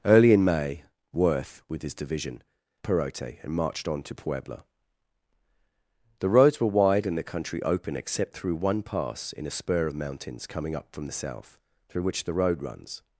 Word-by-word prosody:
Early 110 +2 +10
in 100 -2 +8
May, 75 -6 +1 0.3
Worth, 85 -7 +1
with 80 -1 -7
his - - -5
division, 75 -6 -6 0.4
Perote - - -2
and 75 - -7
marched 80 -2 -2
on 75 -2 -3
to - - -10
Puebla. - - -7 1.6
The 95 - 0
roads 135 +6 +8
were 105 -3 +2
wide 100 +1 +5
and 85 -4 -1
the 80 - -2
country - - -6
open - - -1
except - - -3
through 90 -3 -3
one 100 +4 0
pass 110 -3 -5
in - - -8
a - - -6
spur 85 -3 0
of 75 - -5
mountains 70 -4 -8
coming 80 0 -5
up 75 - -9
from 75 -1 -8
the 70 - -5
south, - - -9 0.3
through 90 - -4
which 95 -1 -1
the 85 - -3
road 90 -4 +1
runs. 70 -3 -10
85 Hz, 180 wpm, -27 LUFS, 75-100 Hz, 1.6 s, Early